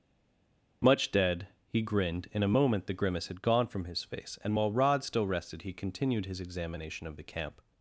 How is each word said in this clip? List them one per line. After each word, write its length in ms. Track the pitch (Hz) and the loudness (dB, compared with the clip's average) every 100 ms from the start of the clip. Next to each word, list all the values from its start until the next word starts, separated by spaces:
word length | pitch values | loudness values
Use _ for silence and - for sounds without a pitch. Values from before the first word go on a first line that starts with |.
| _ _ _ _ _ _ _ _ | _ _ _ _ _ _ _ _
"Much 280 | 127 135 - | 4 6 2
dead!" 360 | 98 92 87 95 _ _ | 2 2 0 -6 _ _
he 120 | 117 | -2
grinned. 460 | 110 104 90 87 - | 2 2 2 0 -4
In 100 | - | 0
a 140 | 101 | 4
moment 320 | 123 139 104 - | 4 4 2 -2
the 80 | |
grimace 320 | 92 98 90 - | -2 0 0 -4
had 160 | 90 | -2
gone 240 | 117 117 117 | 2 2 2
from 180 | 98 | -4
his 180 | 87 85 | -6 -8
face, 360 | - - - - | -8 -12 -12 -6
and 140 | 104 | 0
while 160 | 107 107 | 2 2
Rod 320 | 110 139 143 | 2 2 2
still 240 | - 117 98 | 0 -2 0
rested 360 | 90 - 82 | -2 -4 -10
he 100 | 98 | -10
continued 520 | 90 98 - 135 117 | -6 -6 -2 0 0
his 140 | 95 92 | -2 -6
examination 640 | 90 87 85 80 78 - | -6 -6 -6 -6 -8 -8
of 120 | 80 | -10
the 80 | 78 | -10
camp. 400 | 78 87 76 - _ _ | -10 -8 -8 -10 _ _